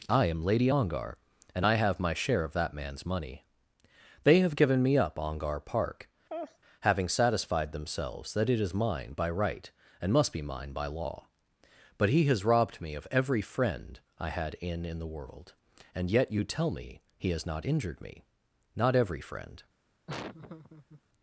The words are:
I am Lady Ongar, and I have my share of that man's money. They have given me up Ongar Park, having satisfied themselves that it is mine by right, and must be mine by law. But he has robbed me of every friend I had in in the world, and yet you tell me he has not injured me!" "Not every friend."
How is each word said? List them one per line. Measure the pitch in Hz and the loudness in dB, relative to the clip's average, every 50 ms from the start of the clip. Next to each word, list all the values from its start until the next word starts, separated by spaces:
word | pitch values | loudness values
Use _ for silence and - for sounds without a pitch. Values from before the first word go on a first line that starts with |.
| - - | 0 2
I | 107 135 117 | 4 4 4
am | 85 80 82 82 | 4 2 0 2
Lady | 92 107 117 123 | 2 4 4 4
Ongar, | 127 147 143 117 85 76 62 57 55 - _ _ _ _ _ - - _ | 4 4 2 2 0 -2 -4 -6 -8 -10 _ _ _ _ _ -20 -8 _
and | 92 95 | 2 2
I | 104 113 | 4 4
have | 110 113 101 92 - | 4 4 2 2 2
my | 92 85 82 | 0 -2 0
share | - - - 127 92 80 | -2 0 0 0 0 0
of | 78 | -2
that | - 87 85 76 71 | -2 -2 -2 -2 -4
man's | 73 71 71 71 73 - | -8 -8 -8 -8 -8 -6
money. | 85 92 90 73 64 62 - _ _ _ _ _ _ _ _ _ _ _ - - - - - _ | -4 -4 -4 -4 -8 -12 -14 _ _ _ _ _ _ _ _ _ _ _ -20 -20 -20 -20 2 _
They | 147 160 185 | 8 8 8
have | 185 175 147 | 6 2 4
given | - 151 131 131 127 | 4 4 6 6 4
me | 127 131 139 135 | 4 4 6 4
up | 101 78 - - | 4 2 0 -4
Ongar | 76 76 78 78 78 73 73 78 | -4 -2 -2 -2 -2 -2 -4 -4
Park, | - - - 117 87 - - _ - _ _ _ _ _ 330 330 320 - _ _ _ _ _ _ | -6 -2 -2 -2 -2 -2 -6 _ -20 _ _ _ _ _ -10 -10 -10 -12 _ _ _ _ _ _
having | - 110 95 95 92 87 | 2 2 2 2 0 -2
satisfied | - - 120 120 110 92 - - 87 80 76 73 | 2 2 2 2 2 0 -2 -2 -2 -2 -2 -4
themselves | 76 78 76 - - - 76 64 52 50 - - | -6 -8 -8 -8 -6 -6 -6 -6 -8 -10 -14 -6
that | - 104 110 117 | -2 -2 0 0
it | 123 110 | 0 0
is | 104 87 | 0 -2
mine | 85 101 113 113 85 69 57 52 | -2 -2 -2 -2 -2 -4 -6 -8
by | 76 - 82 85 | -6 -4 -4 -2
right, | 85 92 104 92 57 52 - - _ _ _ _ _ _ | 0 0 -2 -2 -2 -6 -14 -20 _ _ _ _ _ _
and | - 90 | -2 2
must | 113 151 139 - | 4 4 2 2
be | - 80 | -4 -6
mine | 73 73 67 62 67 69 | -8 -6 -8 -8 -10 -8
by | 67 71 71 | -6 -6 -6
law. | 71 73 82 82 67 - - - _ _ _ _ _ _ _ _ _ - - - - _ | -6 -6 -6 -6 -8 -8 -10 -16 _ _ _ _ _ _ _ _ _ -20 -20 -20 -20 _
But | _ 107 101 | _ 2 4
he | 127 170 160 | 4 4 4
has | 139 131 98 95 | 4 2 2 4
robbed | 113 117 117 113 107 - - | 4 4 4 4 2 -2 -10
me | 90 80 76 | -10 -8 -8
of | 73 - - | -8 -10 0
every | - 131 131 131 135 110 | 0 0 2 2 0 -2
friend | 95 - - - 127 110 76 57 - - - - _ _ _ _ | -2 -2 -2 0 0 0 0 -4 -10 -14 -16 -18 _ _ _ _
I | 82 82 | -6 -4
had | - 87 80 76 - | -2 -4 -4 -4 -6
in | - 85 90 85 82 85 | -6 -6 -6 -4 -4 -4
in | 85 82 82 | -6 -6 -6
the | 82 | -6
world, | 80 78 78 69 - - 67 - - - _ _ _ _ - - _ _ | -8 -8 -10 -12 -12 -14 -18 -20 -20 -20 _ _ _ _ -20 -20 _ _
and | 92 90 87 | -4 -2 2
yet | 101 120 135 - | 4 2 2 2
you | 107 107 101 | 0 -2 -2
tell | - - - 165 156 | -2 -2 -2 -2 -2
me | 92 64 62 62 - - _ _ _ _ | -2 -6 -8 -12 -16 -20 _ _ _ _
he | - 92 | -2 -2
has | 85 78 - | -2 -2 -2
not | 90 78 78 78 | -4 -4 -4 -2
injured | 117 151 156 104 87 71 - | 0 -2 0 -2 -4 -8 -8
me!" | 53 50 - - _ _ _ _ _ _ _ _ _ _ _ | -12 -16 -16 -18 _ _ _ _ _ _ _ _ _ _ _
"Not | 95 113 127 123 | 0 2 4 4
every | 127 120 90 82 67 | 4 4 2 -2 -8
friend." | - - - 50 50 50 - - - _ _ _ _ _ _ _ _ - - - 160 165 - 165 160 - 170 160 151 - 160 156 143 _ 156 147 _ _ _ _ | -8 -10 -10 -10 -10 -12 -16 -18 -20 _ _ _ _ _ _ _ _ -10 -10 -8 -8 -10 -12 -14 -18 -18 -18 -18 -18 -20 -20 -20 -20 _ -20 -20 _ _ _ _